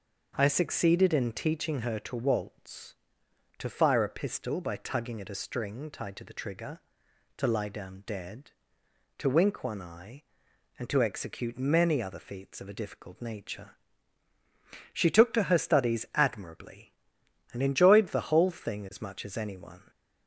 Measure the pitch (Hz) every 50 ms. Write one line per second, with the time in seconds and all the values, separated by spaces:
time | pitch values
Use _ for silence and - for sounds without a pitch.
0 | _ _ _ _ _ _ - - 139 147 - - 165 - - - - 165 170 170
1 | 190 175 165 139 123 120 - - - 160 160 151 - - 151 131 110 123 113 107
2 | _ - - 120 117 139 127 101 90 - _ _ _ - - - - - - _
3 | _ _ _ _ _ _ _ _ _ _ _ _ - 123 - - 165 147 131 120
4 | 107 101 - - - 127 - - - 123 139 185 170 123 104 - _ - - 120
5 | 117 120 117 107 98 - 101 - - - - 127 110 101 104 120 147 151 - -
6 | 113 101 98 - 95 - - - - 107 98 98 113 127 156 - _ _ _ _
7 | _ _ _ _ _ _ _ - - 120 113 110 104 104 98 107 95 95 95 92
8 | - - 107 95 87 90 104 131 143 - _ _ _ _ _ _ _ _ _ _
9 | _ _ _ - - 139 127 160 190 208 202 - - 120 107 101 90 85 85 85
10 | 90 101 123 143 _ _ _ _ _ _ _ _ _ _ _ - 127 - - 135
11 | 120 107 - - - 117 - - 127 117 - 127 131 139 156 165 175 175 156 127
12 | 101 95 95 85 - - 104 95 95 _ - - 104 95 101 - 107 - - _
13 | - - 92 _ 120 117 113 101 101 - - - 92 - - _ _ _ _ _
14 | _ _ _ _ _ _ _ _ _ _ _ _ _ _ - - - - _ -
15 | - 165 - - 240 233 - 226 185 139 180 160 - - 165 139 123 120 117 113
16 | - _ - - 147 135 - 104 92 82 80 _ - 90 90 98 - _ _ _
17 | _ _ _ _ _ _ _ _ _ _ - 120 135 139 139 - 180 185 208 220
18 | 202 165 - 123 - - 156 160 180 190 165 - - - 104 104 101 95 - -
19 | 110 98 90 - - 104 - 117 107 104 98 92 92 90 87 92 - - _ _
20 | _ _ _ _ _